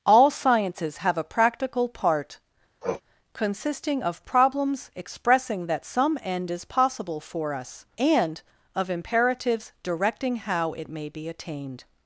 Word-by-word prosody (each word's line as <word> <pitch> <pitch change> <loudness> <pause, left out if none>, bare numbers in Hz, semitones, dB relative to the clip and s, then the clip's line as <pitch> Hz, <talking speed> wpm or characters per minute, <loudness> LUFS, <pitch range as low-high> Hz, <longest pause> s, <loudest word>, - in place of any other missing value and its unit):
All 245 +8 +9
sciences 195 - +1
have 180 -2 +1
a 160 - 0
practical 245 - +2
part, 155 -10 -1 0.9
consisting 270 +7 -2
of 170 -6 -4
problems 270 +1 +2
expressing 220 +1 +1
that 160 -3 -2
some 285 +4 +1
end 180 -2 -4
is 175 0 -6
possible 240 -12 +1
for 150 -2 -5
us 130 -2 -10
and 235 - +2 0.3
of 190 0 -2
imperatives 230 +5 +1
directing 210 +8 -1
how 175 -7 -2
it 160 - -9
may 150 -1 -8
be 155 +1 -9
attained. 140 -6 -9
200 Hz, 130 wpm, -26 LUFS, 165-255 Hz, 0.9 s, All